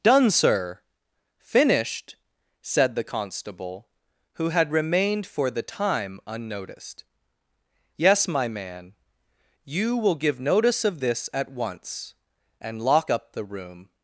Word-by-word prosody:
"Done, 245 +1 +7
sir? 90 - +3 0.6
Finished?" - - +2 0.5
said - - +2
the - - -1
constable, 95 -1 -7 0.5
who 165 0 -2
had 165 -2 +2
remained 180 +6 +1
for 130 -3 -2
the 115 - -3
time 105 - -3
unnoticed. 110 -3 -10 0.9
"Yes, 195 +4 +5
my 135 -7 0
man. 95 -3 -10 0.7
You 215 - -1
will 205 -6 +2
give 145 -3 -1
notice 220 - +3
of 175 -10 -1
this 120 -2 -1
at 135 0 -3
once, 120 -9 -7 0.5
and 110 0 -8
lock 155 +5 +3
up 115 - -2
the - - -6
room." 95 -2 -12
135 Hz, 125 wpm, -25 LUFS, -, 0.9 s, Done